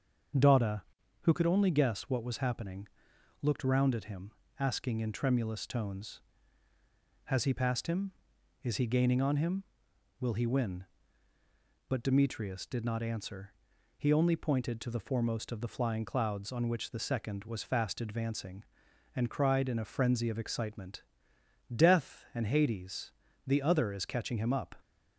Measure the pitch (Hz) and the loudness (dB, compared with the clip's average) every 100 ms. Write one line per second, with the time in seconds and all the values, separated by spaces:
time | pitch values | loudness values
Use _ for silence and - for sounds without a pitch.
0 | _ _ _ 135 143 135 113 104 - _ | _ _ _ 4 6 6 4 -2 -8 _
1 | _ _ - 151 170 190 196 147 131 107 | _ _ 0 2 2 4 4 4 2 0
2 | - 127 117 117 131 120 101 92 101 _ | -4 -4 -2 -2 -2 -2 -6 -8 -12 _
3 | _ _ _ _ 143 143 131 131 139 117 | _ _ _ _ -2 0 2 4 4 2
4 | 101 95 101 _ _ - 135 - - 113 | -4 -10 -10 _ _ -4 -2 -2 -4 -2
5 | 110 - 139 123 110 110 - 120 104 98 | -2 -2 2 2 0 -4 -4 -4 -2 -6
6 | 104 - _ _ _ _ _ _ _ _ | -10 -16 _ _ _ _ _ _ _ _
7 | _ _ - 131 139 127 127 127 - 175 | _ _ -2 0 0 0 0 0 -2 -2
8 | 196 _ _ _ _ _ 123 107 117 123 | -4 _ _ _ _ _ -4 -2 0 2
9 | 123 127 135 143 170 190 - _ _ _ | 4 2 2 2 0 -2 -8 _ _ _
10 | _ _ 123 110 117 135 110 92 95 _ | _ _ -2 0 0 0 0 -4 -10 _
11 | _ _ _ _ _ _ _ _ _ 127 | _ _ _ _ _ _ _ _ _ -2
12 | 131 135 139 - 101 95 - 120 113 113 | 2 4 4 0 -6 -8 -6 -4 -2 -2
13 | 113 113 - 95 98 _ _ _ _ _ | -2 -4 -6 -12 -14 _ _ _ _ _
14 | 147 147 170 165 - 131 123 113 123 113 | 2 4 4 2 0 0 -2 -6 -4 -6
15 | - 127 117 113 - 110 113 - 120 113 | -2 0 0 -2 -6 -8 -8 -4 -2 -2
16 | 110 135 110 101 101 123 117 117 - 117 | -2 -2 -2 -4 -6 -4 -2 -2 -6 -8
17 | - 123 - 101 113 113 - 123 107 - | -4 -4 -4 -8 -6 -8 -2 -2 -2 -4
18 | 110 110 113 113 95 92 - _ _ _ | -6 -4 -4 -6 -10 -14 -18 _ _ _
19 | _ - 120 - 139 135 131 117 110 - | _ -4 -4 0 2 2 0 -2 -4 0
20 | 123 120 117 110 110 - 110 104 92 - | 2 2 0 -4 -6 -4 -4 -6 -12 -14
21 | _ _ _ _ _ _ _ 120 165 185 | _ _ _ _ _ _ _ 4 6 6
22 | - - - 120 107 147 143 101 92 - | 2 -20 -8 -4 0 2 2 0 -6 -12
23 | - _ _ _ - 139 135 170 110 98 | -14 _ _ _ 0 0 4 2 2 -2
24 | - 123 - 113 117 131 90 - _ _ | -4 -6 -2 -2 0 -2 -4 -14 _ _
25 | _ | _